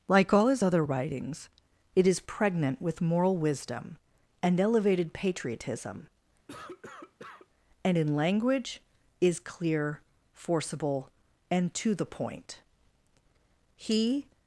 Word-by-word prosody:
Like 195 +2 +6
all 205 +3 +7
his 265 -5 +3
other 180 -4 +4
writings, 135 0 -4 0.5
it 185 0 +6
is 185 -2 +5
pregnant 170 - -1
with 165 -2 -4
moral 175 +2 +3
wisdom 150 -2 -4 0.4
and 180 0 +3
elevated 200 -5 +3
patriotism, 170 - -6 1.8
and 185 -1 +3
in 150 -2 +1
language 225 - +1 0.4
is 175 -2 +3
clear, 155 -5 -3 0.3
forcible, 150 -4 -3 0.4
and 180 -1 +1
to 220 -2 0
the 165 -4 -4
point. - - -9 1.2
He 235 +5 0
175 Hz, 105 wpm, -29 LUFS, 155-195 Hz, 1.8 s, all